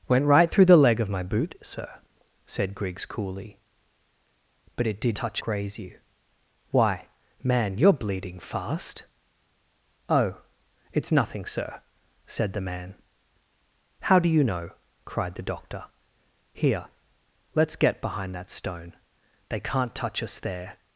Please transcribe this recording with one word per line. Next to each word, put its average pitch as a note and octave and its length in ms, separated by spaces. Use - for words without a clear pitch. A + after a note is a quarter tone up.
"Went C3 180
right D#3 240
through F#3+ 160
the F3 120
leg B2 220
of G#2 100
my F#2+ 140
boot, G#2+ 380
sir," - 260
said G2 300
Griggs F#2 300
coolly. G2 540
"But A2+ 120
it G#2+ 140
did A2+ 160
touch - 300
graze G2+ 380
you? F#2 220
Why, A2 380
man, A2+ 360
you're E3+ 160
bleeding F#2 440
fast!" G#2+ 680
"Oh, B2 340
it's - 200
nothing, A#2 340
sir," - 360
said G2+ 280
the G2+ 60
man. F2+ 360
"How F#3 180
do E3 80
you D#3+ 160
know?" E2+ 300
cried F2+ 300
the F#2+ 80
doctor. F#2+ 420
"Here, A2 360
let's D#3 220
get A#2+ 260
behind G2+ 320
that F2+ 160
stone. F2 460
They A2 100
can't B2+ 340
touch - 300
us - 160
there." F2+ 380